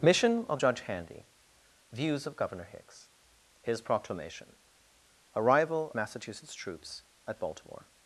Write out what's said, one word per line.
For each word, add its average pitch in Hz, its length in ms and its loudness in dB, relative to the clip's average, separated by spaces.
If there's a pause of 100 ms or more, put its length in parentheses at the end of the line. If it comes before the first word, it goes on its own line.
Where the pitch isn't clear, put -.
Mission 226 460 6
of 143 100 0
Judge 127 240 4
Handy. 87 440 -8 (640)
Views 143 340 -2
of - 120 -8
Governor 90 340 -4
Hicks. - 380 -20 (540)
His 117 180 -2
Proclamation. 90 680 -4 (880)
Arrival 156 600 4
Massachusetts 110 600 -8
Troops - 480 -12 (220)
at 110 140 -8
Baltimore. 78 480 -10 (180)